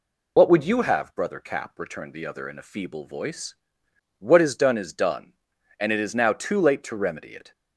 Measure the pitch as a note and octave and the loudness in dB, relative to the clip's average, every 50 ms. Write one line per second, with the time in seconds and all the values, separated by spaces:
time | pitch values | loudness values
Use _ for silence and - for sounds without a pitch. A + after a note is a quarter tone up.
0 | _ _ _ _ _ _ _ E3 F3+ E3 F3 E3 C3+ E3+ A#3 B3 G#3+ C#3+ G2+ D2+ | _ _ _ _ _ _ _ 6 8 8 6 4 4 0 -2 0 0 0 0 -2
1 | C#2+ - _ - F2+ E2 D2 C#2 _ - - D2 B1+ - _ - E2 - - F#2 | -2 -8 _ -6 -6 -6 -6 -12 _ -8 -8 -8 -8 -10 _ -14 -14 -12 -12 -14
2 | D#2+ C#2+ D2 D#2 D#2+ D2 C#2+ - C2+ C#2 C#2+ C#2+ - - - A2 F#2 - - D#2 | -14 -12 -12 -12 -12 -10 -10 -12 -12 -12 -14 -16 -20 -12 -10 -10 -10 -10 -10 -14
3 | C#2+ C#2 D2 C#2+ F2+ C#3+ E3+ - - - - _ _ _ _ _ _ _ _ _ | -12 -12 -10 -8 -8 -8 -8 -10 -14 -16 -16 _ _ _ _ _ _ _ _ _
4 | _ _ _ _ F#2 A2 E3 F3 E3 D3 A#2+ - C#3 C3 A#2+ G#2+ F#2+ D#2+ - - | _ _ _ _ 4 6 6 6 6 4 2 2 2 2 2 0 -6 -8 -4 -2
5 | G2+ F2 D2 A#1 - _ _ _ _ _ _ _ _ _ _ _ G#2 G#2+ A2 G#2+ | 0 0 0 -4 -10 _ _ _ _ _ _ _ _ _ _ _ -4 -2 -2 -2
6 | G#2+ G2 G#2+ A#2+ A#2 A2 G#2 - - - G#3 G3+ F3 D3 C#3 - - - A#2+ G2+ | -2 -4 -2 0 2 2 0 -2 -4 -2 0 2 4 2 2 2 -6 -12 -6 -4
7 | G2+ F2+ E2 C#2+ - - - - - - _ _ _ _ _ | -4 -4 -4 -6 -16 -18 -20 -20 -20 -20 _ _ _ _ _